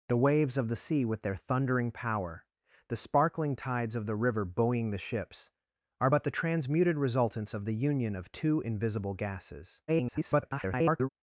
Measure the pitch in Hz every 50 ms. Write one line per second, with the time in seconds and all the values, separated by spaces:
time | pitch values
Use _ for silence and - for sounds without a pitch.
0 | _ - 123 120 127 139 147 151 156 135 120 139 120 113 117 - - - 165 143
1 | 123 110 110 - - 101 95 90 _ - 127 127 139 127 131 123 120 117 - -
2 | - 117 110 104 92 85 80 - _ _ _ _ _ _ - _ _ _ 117 -
3 | - - - 143 156 165 - - 156 147 135 - - 135 123 120 120 113 110 117
4 | 107 107 110 104 117 123 107 110 101 90 87 - 117 117 123 120 113 110 101 95
5 | - - - 107 90 _ - - - _ _ _ _ _ _ _ _ _ _ _
6 | 123 135 139 147 - 147 - - - 165 165 165 139 127 147 165 180 175 160 147
7 | 143 131 113 131 120 110 - 113 107 - - 104 101 110 110 110 127 147 147 135
8 | 120 110 101 92 90 - - - - 156 151 156 - 117 113 101 113 113 104 110
9 | 98 98 98 90 104 101 95 90 - - 76 71 90 - - - _ - 160 165
10 | 123 123 - 151 - - - 147 - _ - - - 95 110 123 127 143 160 -
11 | 131 135 _ _